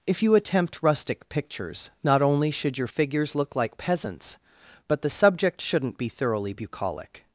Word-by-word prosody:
If 190 +3 0
you 220 0 +5
attempt 190 -6 +3
rustic 155 -4 0
pictures, - - -7
not 140 0 +5
only 145 +2 +3
should 145 -2 -2
your 125 -2 -2
figures 150 +3 -1
look 145 -1 -2
like 120 -4 -2
peasants, 180 -1 -4 0.5
but 150 -1 0
the 150 - 0
subject 190 0 +4
shouldn't 135 -8 -1
be 120 -2 -4
thoroughly 110 -7 -2
bucolic. - - -8
150 Hz, 165 wpm, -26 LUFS, 135-175 Hz, 0.5 s, you